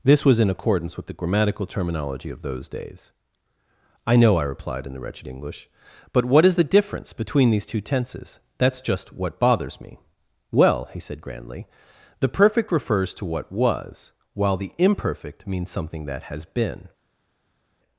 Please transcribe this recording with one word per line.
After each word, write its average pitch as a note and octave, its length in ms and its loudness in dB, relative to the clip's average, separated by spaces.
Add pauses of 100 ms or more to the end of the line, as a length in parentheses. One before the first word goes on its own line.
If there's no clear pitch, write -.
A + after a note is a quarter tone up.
This C#3+ 220 4
was B2+ 140 6
in G#2 100 4
accordance F#2 480 -2
with E2+ 80 -12
the - 80 -10
grammatical G2+ 540 0
terminology D#2 640 -4
of C2+ 120 -10
those C2+ 260 -6
days - 440 -12 (960)
"I A#2 80 4
know," A2+ 220 8
I D#2 60 2
replied C2+ 440 -6
in C2+ 60 -8
the C2 60 -8
wretched A#1 280 -10
English, C2+ 420 -10 (420)
"but B2 140 2
what C3+ 180 6
is F3+ 140 4
the E3+ 80 2
difference - 480 2
between A#2+ 400 2
these G#2 140 2
two G#2+ 160 -4
tenses? - 580 -6 (180)
That's B2+ 220 0
just - 320 -4
what F2+ 300 -6
bothers F#2 400 0
me." - 180 -16 (520)
"Well," A2+ 340 2
he - 160 -12
said, D2+ 200 -12
grandly, A#1+ 460 -12 (540)
"the C3+ 80 0
perfect G#3+ 420 2
refers G#2 440 0
to - 100 -8
what D#2+ 260 -6
was, F#2 640 -4 (220)
while G2 200 0
the F#2 220 -6
imperfect A2+ 720 -2
means F#2 220 -4
something D#2 360 -6
that C#2 180 -6
has D2+ 220 -10
been." G2 420 -4 (1120)